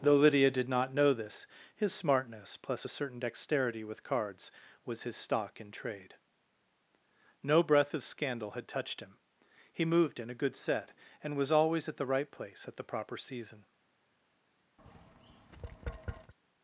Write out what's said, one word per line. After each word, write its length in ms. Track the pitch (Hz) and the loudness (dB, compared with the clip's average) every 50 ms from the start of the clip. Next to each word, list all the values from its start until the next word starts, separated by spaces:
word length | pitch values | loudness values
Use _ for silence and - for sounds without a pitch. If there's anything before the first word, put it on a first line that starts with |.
Though 140 | - 143 147 | 6 6 6
Lydia 340 | 143 143 143 135 139 135 135 | 8 8 6 8 8 6 6
did 180 | 131 131 123 | 4 2 -2
not 280 | 127 127 123 131 135 131 | 0 0 0 0 0 2
know 180 | 139 147 143 135 | 4 4 4 4
this, 320 | 113 107 104 - - - _ - - - - _ | 2 -4 -8 -10 -16 -16 _ -20 -20 -20 -20 _
his 180 | _ 214 196 - | _ -4 -4 -2
smartness, 640 | - - 151 135 131 131 120 113 107 101 - - | -2 0 2 2 2 0 -4 -14 -16 -14 -14 -16
plus 300 | - - - 127 - - | -12 -4 -4 -4 -4 -4
a 20 | |
certain 320 | 123 - - 143 135 123 123 | -8 -6 -6 -6 -6 -6 -6
dexterity 640 | 120 117 - - - - 156 139 131 120 113 113 110 | -6 -6 -4 -6 -4 0 0 2 2 0 -2 -4 -8
with 200 | 107 110 - _ | -8 -10 -12 _
cards, 460 | - 139 123 107 101 98 92 - - _ - - - - _ _ | -2 -2 0 0 -2 -6 -12 -16 -18 _ -20 -20 -20 -20 _ _
was 180 | 127 117 107 - | -8 -8 -6 -6
his 140 | 120 110 | -8 -6
stock 420 | - - - 139 117 104 101 _ - | -6 -4 -2 -2 -2 -2 -6 _ -16
in 120 | 107 104 | -16 -14
trade. 440 | 104 - - 123 104 98 92 - - _ _ _ _ _ _ _ _ _ _ _ _ _ _ _ _ _ _ _ _ _ _ _ _ _ - | -14 -10 -8 -8 -8 -10 -14 -20 -20 _ _ _ _ _ _ _ _ _ _ _ _ _ _ _ _ _ _ _ _ _ _ _ _ _ 0
No 180 | 139 151 165 | 4 4 4
breath 320 | 165 147 151 143 143 - - | 6 6 6 6 6 4 -2
of 100 | 143 - | -6 -6
scandal 480 | - - - 143 135 123 117 110 104 | -8 -8 -6 -4 -4 -4 -4 -6 -6
had 160 | 101 123 117 | -6 -8 -10
touched 340 | - - 139 127 - - - | -6 -6 -6 -6 -6 -10 -10
him, 160 | 107 95 101 _ _ _ _ _ _ _ _ - - _ | -12 -16 -18 _ _ _ _ _ _ _ _ -20 -20 _
he 140 | _ - 165 | _ -2 0
moved 340 | 165 165 170 170 143 - - | 2 4 4 4 4 0 -8
in 100 | 113 117 | -8 -8
a 60 | 123 | -6
good 200 | 117 139 135 131 | -2 -2 -2 -2
set 360 | - - - 139 110 101 - - _ - - - _ | -4 -2 -2 -2 -2 -2 -8 -20 _ -20 -20 -20 _
and 160 | - 151 147 | -8 -4 -2
was 140 | 143 139 131 | 0 2 4
always 360 | 156 151 156 160 165 165 147 | 6 6 6 4 2 0 -2
at 80 | - 143 | -4 -4
the 100 | - 139 | -4 -2
right 260 | 123 135 131 147 - | 0 0 -2 -2 -4
place 360 | - - 113 101 98 - - | -10 -12 -12 -12 -12 -12 -14
at 80 | - - | -12 -12
the 80 | - - | -12 -10
proper 320 | - - 113 107 - - | -6 -6 -6 -6 -6 -10
season. 500 | 110 - - 135 120 113 - 110 107 104 _ _ _ _ _ _ _ _ _ _ _ _ _ _ _ _ _ _ _ _ _ _ _ - - - - - - - - - - - _ _ _ - - - - - - - - - - - - - - - - _ _ _ _ _ _ | -10 -10 -10 -10 -10 -10 -12 -16 -20 _ _ _ _ _ _ _ _ _ _ _ _ _ _ _ _ _ _ _ _ _ _ _ _ -20 -20 -20 -20 -20 -20 -20 -20 -20 -20 -20 _ _ _ -16 -16 -14 -14 -14 -10 -10 -10 -10 -8 -10 -10 -10 -10 -18 -20 _ _ _ _ _ _